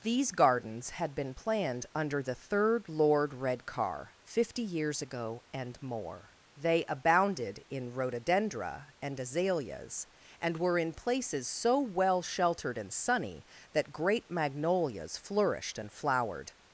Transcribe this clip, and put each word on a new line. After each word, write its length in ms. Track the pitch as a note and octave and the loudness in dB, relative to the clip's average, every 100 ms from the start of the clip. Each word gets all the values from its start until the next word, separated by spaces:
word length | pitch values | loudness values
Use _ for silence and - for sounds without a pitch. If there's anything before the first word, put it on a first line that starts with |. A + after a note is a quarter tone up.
These 280 | A3 B3 C#4 | 2 2 0
gardens 600 | F3+ C#3+ B2 A2+ A2+ - | 4 6 6 -2 -8 -8
had 220 | - D#3+ | -6 -4
been 220 | C#3 C#3 | -4 -6
planned 520 | C3 - A3 D#3+ B2 A#2+ | -6 -2 0 0 -2 -4
under 280 | D3+ D3+ C#3+ | -4 0 -2
the 140 | C3 B2 | -2 -6
third 520 | - G3+ A3 A#3 - | -2 2 4 2 -2
Lord 460 | D#3 D3+ D3 D3 | 4 6 6 4
Redcar, 800 | C3 C3 B2+ - - G2+ D2 C2+ - | -2 -2 -2 -4 -2 -2 -2 -10 -16
fifty 380 | - - A#3 A#3 | -4 0 0 -2
years 400 | A3 E3+ D3+ D3 | -4 -2 -2 -4
ago 420 | B2+ B2 A2+ A#2 - | -6 -6 -6 -8 -8
and 300 | C3+ B2 B2 | -8 -8 -8
more; 560 | C3+ A2+ E2+ F#2 - - - - | -6 -6 -6 -10 -16 -20 -20 -4
they 300 | E3 E3+ - | 2 2 0
abounded 800 | C#3+ E3 E3+ G3+ E3+ A2 G2+ - | 0 4 6 4 0 -6 -8 -8
in 260 | C3+ B2 | -8 -6
rhododendra 1000 | B2 B2+ A#2+ A#2 F#3 G#3+ B2+ F2 C#2+ C#3 - | -4 -2 -2 2 2 2 -4 -6 -8 -14 -10
and 180 | C#3+ C3+ | -8 -6
azaleas, 880 | B2 C#3+ F#3+ F3 A2 C2 - - - - - - | -2 0 0 0 -2 -10 -8 -10 -10 -16 -20 -6
and 160 | E3+ D#3+ | -4 0
were 220 | F3+ F3 | 2 2
in 160 | E3 | 0
places 560 | D#3 - C4 A#3+ C#3+ B2+ | -2 -2 0 0 -4 -4
so 320 | - A#3 C4+ | 0 2 4
well 400 | B3+ F3 F#3+ F#3 | 2 2 4 2
sheltered 560 | E3+ - F3 E3+ C#3+ A#2 | 0 2 2 2 -4 -4
and 160 | G2 | -4
sunny 520 | - - A#3+ A2+ D#2 - - - | -2 0 0 0 -8 -16 -20 -2
that 180 | D#3 C#3+ | -2 -2
great 400 | C#3+ E3+ A3 - | -2 0 0 0
magnolias 840 | F3 D3 C#3 D#3+ F#3 D#3 G2 D#2 - | 0 0 0 2 2 0 -2 -8 -10
flourished 600 | - G3+ F#3+ E2+ - - | -2 2 2 0 -4 -8
and 140 | G#2 | -10
flowered. 640 | - D3 B2+ A2+ D#2+ C#2 - - | -2 2 2 2 -4 -10 -16 -20